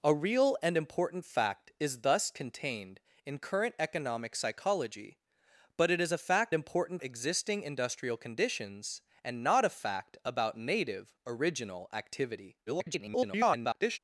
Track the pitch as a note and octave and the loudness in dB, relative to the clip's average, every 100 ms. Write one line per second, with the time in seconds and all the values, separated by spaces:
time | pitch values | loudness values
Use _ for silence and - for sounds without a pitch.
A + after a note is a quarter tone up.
0 | D3 D3+ F#3 B3 C#4 - E3+ E3 D#3 - | 6 4 4 6 4 4 2 2 0 0
1 | F3 F3+ - - G#2+ G2 - _ D3+ B2+ | 0 -2 -2 2 2 0 -12 _ -2 2
2 | C3+ F3+ - - C3 - C#3+ A2+ F#2+ F#2+ | 4 4 2 -4 -10 -6 -6 -6 -10 -16
3 | _ _ - C#3 - F#3+ A#3 - D#3 E3 | _ _ -10 -10 -2 0 0 0 -2 -2
4 | C3+ A#2 A#2 - A2 - F#3+ G3 A#2 G#2 | -2 -2 -4 -4 -4 -2 0 0 -2 -6
5 | G2+ _ _ _ _ _ _ - E3+ F3 | -16 _ _ _ _ _ _ 2 4 4
6 | E3+ E3+ - F#3 A3+ D#3+ - F3 E3 F3+ | 2 0 2 2 4 0 0 -2 -2 -4
7 | C3 A#2+ C3+ F#3 - G#3 C#3+ C3+ B2 - | -8 -4 -2 -2 -2 -4 -4 -2 -2 -2
8 | B2+ A#2 A#2+ A2+ B3 - G2+ G2+ G#2 - | -4 -4 -4 0 0 0 -8 -8 -10 -10
9 | _ _ B2+ B2 C3 A#3+ G#3+ - A2 G2 | _ _ -8 -2 4 4 4 0 -4 -4
10 | - - - B2 A2 A2 A#2 G#3+ C#3 F#2+ | -6 -6 -4 0 0 -2 -2 -2 -2 -6
11 | G#2 _ - A#2+ D#3+ C3 G#2+ F2+ F#2 G#2+ | -10 _ -10 0 0 0 -6 -8 -8 -8
12 | - - C3 G#2 F#2+ _ - D#3 F#3 - | -8 -4 -4 -4 -10 _ -4 -4 -4 -6
13 | G3 B3 A#3 G3+ A#3 B2+ A#2 - A#3 - | -2 -2 0 2 4 4 0 0 -2 0